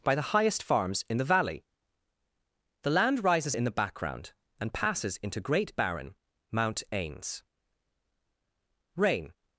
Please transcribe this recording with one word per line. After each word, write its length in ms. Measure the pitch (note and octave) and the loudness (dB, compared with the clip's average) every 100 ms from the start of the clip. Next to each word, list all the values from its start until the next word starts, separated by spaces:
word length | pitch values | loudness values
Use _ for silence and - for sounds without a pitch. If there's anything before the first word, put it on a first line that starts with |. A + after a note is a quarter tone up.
By 120 | - | 2
the 180 | C#3 C#3 | 0 2
highest 300 | G#3 A3 - | 2 2 0
farms 420 | - B2+ F#2+ F#2+ - | 2 2 2 -2 -2
in 80 | A2+ | -2
the 160 | C3+ | 2
valley. 300 | F#3 C3 D#2 _ _ _ _ _ _ _ _ _ _ _ _ | 2 2 -6 _ _ _ _ _ _ _ _ _ _ _ _
The 80 | C#3+ | 0
land 340 | E3 A3+ C4+ | 2 2 2
rises 320 | F#3+ E3+ C#3+ | 4 2 2
in 120 | A#2 | 0
the 120 | A#2+ G#2+ | 0 0
background 540 | G2+ - D2+ B1+ D#2 _ _ _ | -4 -4 -6 -6 -12 _ _ _
and 140 | G#2+ | -6
passes 440 | - G#3+ G3 G2+ - | -2 -2 -2 -6 -4
into 180 | G2+ G2+ | -6 -6
great 340 | F#2+ D#3+ G#3+ | 0 -2 0
barren 380 | - G2+ E2 C2+ - _ _ _ | -2 -2 -2 -8 -16 _ _ _
mount 320 | A2+ A2+ A2 - | -2 -2 -2 -6
ains. 480 | G#2 E2 C2+ - - _ _ _ _ _ _ _ _ _ _ _ _ _ _ _ E3 | -4 -4 -8 -10 -12 _ _ _ _ _ _ _ _ _ _ _ _ _ _ _ 0
Rain. 360 | G3+ A2 D2 _ _ | 2 2 -4 _ _